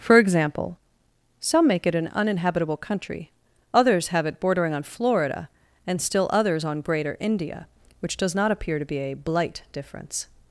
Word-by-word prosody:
For 230 - +9
example, 175 -5 +3 0.6
some 325 0 +5
make 180 - +2
it 175 - +2
an 165 -1 -1
uninhabitable 180 -6 0
country, 180 -2 -7 0.4
others 240 -9 +5
have 165 -2 0
it 155 - -5
bordering 180 -4 +1
on 145 - -3
Florida, 160 - -1 0.4
and 180 -2 -2
still 190 +4 +2
others 190 -7 +2
on 150 -1 -4
Greater 150 -2 -2
India, 210 -8 -3 0.3
which 175 - -4
does 190 -2 0
not 200 +2 +2
appear 170 -7 -2
to 150 - -5
be 145 0 -5
a 135 0 -5
Blight 165 +4 -3
difference. 140 -1 -8
170 Hz, 165 wpm, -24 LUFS, 155-200 Hz, 0.6 s, For